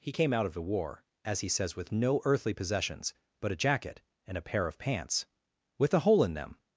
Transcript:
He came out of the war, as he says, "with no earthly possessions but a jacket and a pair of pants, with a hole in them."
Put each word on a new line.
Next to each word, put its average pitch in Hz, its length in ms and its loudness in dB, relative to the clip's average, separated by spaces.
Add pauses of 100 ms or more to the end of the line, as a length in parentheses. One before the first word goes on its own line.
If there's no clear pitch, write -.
He 147 100 -6
came 147 220 2
out 113 140 2
of 85 80 -4
the 85 80 -4
war, 85 420 -4 (220)
as 104 160 -2
he 98 80 -4
says, 90 260 -2
"with 90 160 -8
no 123 320 2
earthly 139 300 2
possessions 92 580 -4 (280)
but 101 120 -2
a 90 40 -2
jacket 135 440 -2 (280)
and 95 100 -6
a 85 80 -6
pair 95 220 0
of 78 100 -6
pants, - 480 -4 (540)
with 139 120 2
a 170 140 2
hole 202 180 6
in 85 120 0
them." 71 240 -8 (160)